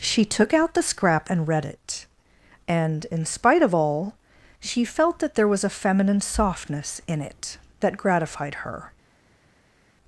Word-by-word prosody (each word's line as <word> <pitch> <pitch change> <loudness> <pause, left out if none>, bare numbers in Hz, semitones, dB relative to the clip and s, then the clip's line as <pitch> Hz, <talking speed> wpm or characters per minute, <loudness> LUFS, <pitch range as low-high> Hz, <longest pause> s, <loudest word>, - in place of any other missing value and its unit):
She 225 - +3
took 210 +1 +2
out 320 0 +3
the 350 - +3
scrap 165 - +1
and 165 -4 -1
read 155 -2 +1
it; 145 - -9 0.6
and, 160 -2 -1
in 165 -1 -4
spite 245 - +4
of 260 -11 +4
all, 155 +6 0 0.4
she 240 -2 -1
felt 325 +8 +1
that 305 -2 -3
there 215 -2 +4
was 200 -1 +1
a 200 - +1
feminine 200 +1 +2
softness 175 -8 -3
in 160 -3 -3
it 135 - -10 0.2
that - - 0
gratified 160 -6 -1
her. - - -11
190 Hz, 155 wpm, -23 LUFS, 160-220 Hz, 0.6 s, spite